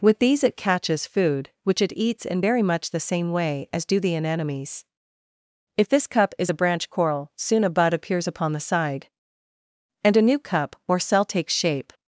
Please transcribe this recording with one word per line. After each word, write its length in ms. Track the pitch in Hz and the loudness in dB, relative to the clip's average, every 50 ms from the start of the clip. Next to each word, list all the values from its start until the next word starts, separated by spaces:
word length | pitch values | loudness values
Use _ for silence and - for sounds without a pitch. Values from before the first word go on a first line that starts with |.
With 160 | 196 214 220 | 6 4 4
these 260 | _ 247 247 285 277 277 | _ 4 2 4 2 2
it 140 | - - | 0 0
catches 480 | - - 208 185 185 - - 160 151 - | -2 -2 0 0 0 0 -2 -2 -2 -4
food, 460 | - _ 196 185 160 143 135 139 - _ _ _ | -4 _ 0 2 2 0 -2 -6 -10 _ _ _
which 180 | 185 190 - | -2 2 2
it 120 | 208 180 - | 0 -2 0
eats 300 | - 220 233 226 - - | -2 -2 -2 -2 -4 -6
in 160 | - 180 185 | -4 -2 0
very 240 | 175 208 247 247 208 | 0 2 2 2 2
much 280 | 185 170 165 - - | 2 0 -2 -4 -6
the 100 | - 165 | -6 -6
same 320 | - - 185 175 170 170 170 | -4 -2 -2 -2 -2 -2 -2
way 360 | 175 170 156 147 139 139 _ - | -2 -2 -2 -4 -4 -6 _ -8
as 120 | 175 160 | -8 -2
do 140 | - 196 202 | 0 0 0
the 160 | 180 185 170 | 2 0 -2
anemones. 720 | 160 160 160 160 165 160 147 143 135 139 - - - _ _ _ _ _ _ _ _ _ _ _ _ _ _ _ _ _ _ _ | 0 -2 -2 -2 -2 -2 -4 -6 -6 -10 -12 -14 -18 _ _ _ _ _ _ _ _ _ _ _ _ _ _ _ _ _ _ _
If 120 | - 208 _ | -2 2 _
this 180 | 269 285 - | 2 0 0
cup 260 | - - 233 202 - - - | 0 2 2 2 2 0 -6
is 120 | 185 175 | -4 -4
a 60 | 170 | -2
branch 360 | - 180 175 175 165 - _ | 0 0 0 0 -2 -4 _
coral, 420 | - - 170 156 147 143 143 - _ | -2 -2 0 0 0 -4 -6 -10 _
soon 280 | - - - 226 220 208 | -12 -2 0 0 2 2
a 60 | 185 | 2
bud 220 | 160 175 170 170 | 2 2 2 2
appears 340 | 170 160 - - 196 175 170 | 0 -2 -2 -4 -4 -2 -2
upon 260 | 180 165 - 170 156 | -4 -4 -4 -4 -4
the 80 | 151 151 | -4 -6
side, 460 | - - 185 170 160 147 139 135 - _ _ _ _ _ _ _ _ _ _ _ _ _ _ _ _ _ _ _ | -4 -4 -2 -2 -2 -2 -4 -8 -10 _ _ _ _ _ _ _ _ _ _ _ _ _ _ _ _ _ _ _
and 140 | - 208 202 | 0 4 4
a 60 | 220 | 6
new 160 | 214 233 277 285 | 4 4 2 0
cup 380 | _ - 196 160 143 - - _ _ | _ -2 -2 -2 -2 -4 -8 _ _
or 120 | - 180 180 | -2 -2 -2
cell 260 | - - 208 196 208 | 0 2 2 2 2
takes 300 | - - 185 156 - - | 2 -2 -4 -2 -2 -4
shape. 400 | - - 170 147 135 - - _ _ _ _ | 0 0 0 0 -2 -6 -10 _ _ _ _